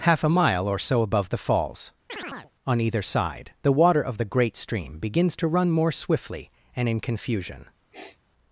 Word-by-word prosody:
Half 165 -2 +4
a 155 - +4
mile 155 - +3
or 100 -1 -1
so 120 -3 +3
above 100 -3 0
the - - -2
Falls, - - -2 0.8
on 120 -3 +1
either 115 -1 0
side, - - -2
the 140 - +4
water 155 +1 +5
of 125 -4 -7
the 115 - 0
great 120 0 0
stream 75 - -4
begins 165 - 0
to 165 - 0
run 175 +2 +2
more 160 0 +2
swiftly - - -3 0.2
and 120 -1 -1
in 115 -1 0
confusion. 110 -5 -5
125 Hz, 175 wpm, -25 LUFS, 110-160 Hz, 0.8 s, water